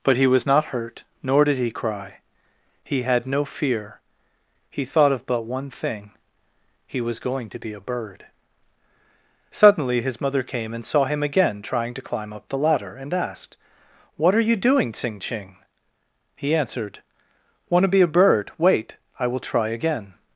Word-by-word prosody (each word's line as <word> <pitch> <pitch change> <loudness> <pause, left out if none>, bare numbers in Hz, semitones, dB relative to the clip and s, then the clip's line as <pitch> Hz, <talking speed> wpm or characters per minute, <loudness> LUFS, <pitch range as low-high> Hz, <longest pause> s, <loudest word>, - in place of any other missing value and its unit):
But 135 -2 +4
he 135 0 +5
was 130 0 +4
not 140 +2 +4
hurt, 115 -4 -7 0.2
nor 140 +3 +4
did 145 -2 +2
he 120 -2 -1
cry; 100 -3 -6 0.7
he 135 -3 -2
had 125 0 +1
no 140 +2 0
fear, 115 -8 -4 0.7
he 140 - -4
thought 145 +1 +4
of 130 -2 -3
but 120 -3 -2
one 130 +4 -5
thing, 105 -5 -6 0.8
he 125 - -4
was 115 -1 -3
going 125 -3 -4
to 120 - -10
be 110 -1 -8
a 105 - -11
bird. 110 -2 -7 1.3
Suddenly 145 - +6
his 125 -2 -4
mother 135 -1 0
came 115 -3 -5
and 115 0 -7
saw 145 -2 +3
him 150 +1 -2
again 145 - +1
trying 120 +2 -3
to - - -8
climb 105 -1 -6
up 105 - -14
the 135 - -3
ladder 155 0 0
and 135 +4 -8
asked, 180 -1 -4 0.6
What 170 +5 +4
are 220 - +4
you 230 +1 +3
doing, 240 - +3
Tsing 110 -1 -3
Ching?" 95 -3 -6 0.8
He 140 +3 0
answered, 115 -8 -3 0.7
want 175 +1 +4
to - - +5
be 195 0 +4
a 180 - +6
bird; 170 - +4
wait, 165 -9 +2 0.2
I 125 - 0
will 125 +1 -2
try 110 -2 -1
again. 115 -4 -3
130 Hz, 175 wpm, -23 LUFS, 115-145 Hz, 1.3 s, Suddenly